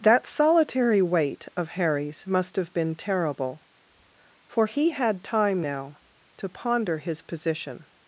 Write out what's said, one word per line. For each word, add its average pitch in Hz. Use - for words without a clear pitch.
That 233
solitary 294
wait 165
of 165
Harry's 147
must 185
have 175
been 160
terrible; 156
for 220
he 294
had 233
time 208
now 143
to 196
ponder 214
his 156
position. 156